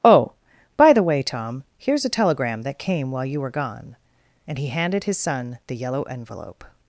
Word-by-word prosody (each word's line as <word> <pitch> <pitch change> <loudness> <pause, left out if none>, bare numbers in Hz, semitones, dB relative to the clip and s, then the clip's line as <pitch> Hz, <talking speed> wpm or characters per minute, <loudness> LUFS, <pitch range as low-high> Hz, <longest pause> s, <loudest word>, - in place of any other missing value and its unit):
"Oh, - - +9 0.5
by 305 0 +10
the 220 - +5
way, 155 -5 +1
Tom, 125 0 -6
here's 280 +1 0
a - - 0
telegram 140 - 0
that 140 +2 -7
came 160 -9 -3
while 130 0 -4
you 145 +2 -4
were 135 -2 -5
gone," 135 -1 -7 0.5
and 150 - -7
he 145 +2 -4
handed 170 +7 -1
his 200 -3 -2
son 125 -6 -4
the 130 - -7
yellow 130 +3 -4
envelope. 120 -3 -13
140 Hz, 190 wpm, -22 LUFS, 130-175 Hz, 0.5 s, by